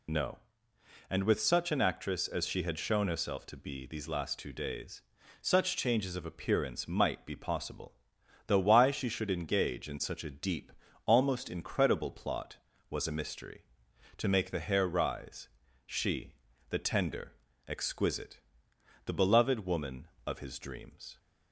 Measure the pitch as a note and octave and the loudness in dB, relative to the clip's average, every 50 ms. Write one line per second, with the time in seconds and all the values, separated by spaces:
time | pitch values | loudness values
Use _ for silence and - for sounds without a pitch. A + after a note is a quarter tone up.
0 | _ - D#2 D#2 C2+ A1+ - - _ _ _ _ _ _ _ _ _ - - - | _ 0 0 0 0 0 -4 -12 _ _ _ _ _ _ _ _ _ -20 -20 -20
1 | - _ - F#2+ G2 G#2 G#2+ - - - F3 F3 E3+ - D#3+ C#3 G#2+ F#2 F2+ - | -8 _ -2 0 4 4 2 2 4 2 2 2 2 0 0 2 2 2 2 0
2 | - F#2+ F#2 F2+ - - F2 F2+ E2+ - - F#2+ E2+ F2 E2 - - - A2 G#2 | -4 -4 -2 -2 -4 -4 -4 -4 -4 -2 -2 -2 -2 -2 -4 -4 0 0 2 2
3 | G2+ F#2+ E2 - - D2+ C#2 C2+ - - - C2+ - C#2+ C#2 C2+ C2 C2+ D2+ D2+ | 2 0 0 -2 -4 -6 -6 -8 -8 -12 -16 -12 -10 -8 -8 -8 -8 -8 -8 -8
4 | C#2+ D#2+ D#2 C#2+ C#2+ - - - - D2+ B1+ D2 D2 C2+ B1 A#1 A#1+ - - - | -6 -4 -4 -4 -2 -4 -6 -8 -8 -10 -8 -6 -6 -6 -6 -8 -10 -14 -16 -20
5 | _ _ _ _ - - - - - - - F#3 F3+ - - - - B2+ A#2 A2 | _ _ _ _ -20 -20 -20 -10 -2 2 2 2 2 2 -4 -2 0 0 0 0
6 | F#2+ F#2 F2 F2+ D#2+ E2 - - - - G#2+ F2 D2 C2+ A#1+ - - - F2 G2+ | 0 -2 -6 -4 -6 -6 -10 -6 0 2 2 2 2 -2 -6 -8 -6 -4 0 2
7 | G#2 E2 C#2 - - - D2 - - - E2+ D#2 - - - G1+ G1+ - _ _ | 2 2 0 -4 -8 -10 -10 -8 -4 -4 -2 -2 -4 -8 -12 -14 -16 -16 _ _
8 | _ _ _ _ _ _ - - _ - G#2 G2 F2+ G2 A2 A#2 B2+ C#3 - - | _ _ _ _ _ _ -20 -20 _ 4 4 4 8 8 8 8 8 6 4 -2
9 | - A#2+ - - A2 G2+ F#2+ F2 E2+ D#2 G2+ G2+ F2 C#2 B1 A1+ - D2 C#2+ C#2+ | -4 -4 -4 -4 -2 -2 -2 -2 0 0 2 2 2 2 0 -4 -6 -8 -6 -6
10 | - - F2 - - D2+ C#2 C#2 - F#2+ F2 - - - - - - - - - | -4 -4 -6 -6 -6 -10 -8 -4 -2 -2 -2 -2 -4 -12 -20 -20 -20 -20 -20 -8
11 | _ - A2+ B2 C#3 C#3 C3 A#2+ - - G2 F2 - - - - C3+ C3 G#2+ E2 | _ 6 6 6 6 4 0 -2 -4 -6 -6 -6 -6 -6 2 2 4 4 4 2
12 | D#2 C#2 - - - D2 C2 A1+ G#1 - - _ _ _ _ _ _ _ D#2 D2 | 0 -6 -6 -6 -6 -4 -4 -4 -6 -10 -16 _ _ _ _ _ _ _ -6 -4
13 | - E2 D2+ D#2 D#2 - - - - G1+ G1+ - _ _ _ _ _ _ _ _ | -4 -2 -2 -4 -4 -6 -8 -10 -12 -14 -14 -16 _ _ _ _ _ _ _ _
14 | - - - - - G2+ F#2+ F#2+ F#2 - - E2+ D#2+ - G2+ G2 F#2+ F2+ E2 F2 | -20 -20 -10 -2 0 4 4 4 2 2 -4 -4 0 2 2 2 2 2 2 2
15 | D#2+ C#2+ A#1 G#1 G#1 - - - - _ _ _ _ _ _ _ _ - - - | 2 2 0 -4 -10 -14 -14 -16 -18 _ _ _ _ _ _ _ _ -8 -6 -2
16 | - G#2+ E2 C2 - - - _ _ _ _ _ _ _ - E2+ - - A#2+ G#2 | 0 0 0 -2 -4 -10 -20 _ _ _ _ _ _ _ -4 -4 -2 0 0 2
17 | F#2 D#2+ C#2 A1 G1+ - - _ _ _ _ _ _ - D#2 - - - - - | 2 0 -2 -6 -10 -10 -16 _ _ _ _ _ _ -10 -8 -6 -6 -8 -2 2
18 | G2 F2 D2+ - - - - - _ _ _ _ _ _ _ _ _ _ - - | 0 0 2 -2 -10 -12 -16 -20 _ _ _ _ _ _ _ _ _ _ -20 -12
19 | _ - F2 D#2 F#2+ F#2+ A2 A#2 A#2 B2+ C3 A2+ F#2 F#2 F2 D#2+ D2 C2+ C2 C2 | _ -6 2 2 4 6 8 6 6 6 2 -2 0 0 0 0 0 -4 -6 -10
20 | - - _ _ - D2 C#2+ - C#2+ C2+ B1+ - - C#2 B1+ A1+ A1 A1 - - | -12 -16 _ _ -6 -6 -6 -6 -8 -10 -10 -10 -10 -10 -10 -10 -12 -14 -18 -18
21 | - - - _ _ _ _ _ _ _ | -18 -18 -18 _ _ _ _ _ _ _